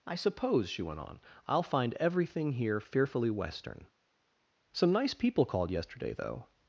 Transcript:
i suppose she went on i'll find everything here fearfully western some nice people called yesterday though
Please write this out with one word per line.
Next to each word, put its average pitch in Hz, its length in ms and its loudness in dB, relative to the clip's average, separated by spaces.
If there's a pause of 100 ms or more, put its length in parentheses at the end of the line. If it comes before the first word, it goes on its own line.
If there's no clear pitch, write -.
i 156 100 -6
suppose 185 540 0
she - 120 -6
went 78 180 -6
on - 200 -12 (280)
i'll 160 160 2
find 123 320 0
everything 165 580 0
here 113 260 0
fearfully 131 500 0
western 90 580 -6 (840)
some 180 200 4
nice 254 220 2
people 240 320 2
called 90 260 0
yesterday 80 420 -4
though 58 360 -8 (200)